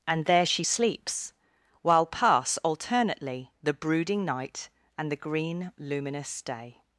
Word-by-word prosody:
And 160 -1 +1
there 175 -1 +6
she 170 +1 +2
sleeps, 230 +7 0 0.5
while 165 -1 +6
pass 130 -5 +3
alternately 155 - -1
The 150 -1 +1
brooding 165 +7 0
night 130 -6 -5 0.3
and 155 -1 -4
the 145 - -2
green 165 +4 -4
luminous 145 -1 -6
day. 120 -2 -11
155 Hz, 130 wpm, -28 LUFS, 140-170 Hz, 0.5 s, there